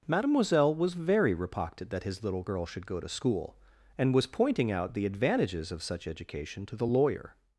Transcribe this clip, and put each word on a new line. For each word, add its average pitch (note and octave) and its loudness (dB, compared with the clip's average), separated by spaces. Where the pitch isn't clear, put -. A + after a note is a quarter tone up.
Mademoiselle F#3 4
was F3 0
very E3+ 4
repocted F2 -6
that A2+ -4
his G2 -6
little F#2+ -2
girl F2+ -4
should - -10
go F#2 -4
to D#2 -8
school, G2+ -2
and C3 4
was C3 6
pointing F#3 2
out F#2 -2
the G2+ 0
advantages G2+ 0
of E2 -8
such - -6
education D#2+ -8
to - -10
the A#2 -2
lawyer. B2 2